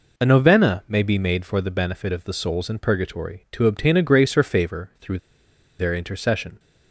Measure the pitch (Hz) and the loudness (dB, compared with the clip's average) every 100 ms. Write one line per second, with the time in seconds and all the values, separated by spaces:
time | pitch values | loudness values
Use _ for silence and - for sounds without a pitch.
0 | _ _ 123 131 139 214 165 90 - 104 | _ _ 4 6 6 6 4 0 -2 -2
1 | 104 101 92 90 - 101 95 92 90 87 | 0 0 0 -2 -2 -4 -2 -4 -4 -4
2 | 98 87 - - 87 85 87 110 - 95 | -6 -6 -6 -6 -4 -4 -6 -6 -2 -2
3 | 92 87 85 90 _ - 117 104 147 175 | -4 -8 -10 -12 _ 0 0 2 2 2
4 | 147 135 135 - 135 98 85 82 90 _ | 4 4 4 2 0 0 -2 -6 -14 _
5 | - 92 _ _ _ _ _ - 87 87 | -8 -8 _ _ _ _ _ -6 -4 -4
6 | 85 98 - 107 90 - _ _ _ | -6 -6 -2 -4 -6 -18 _ _ _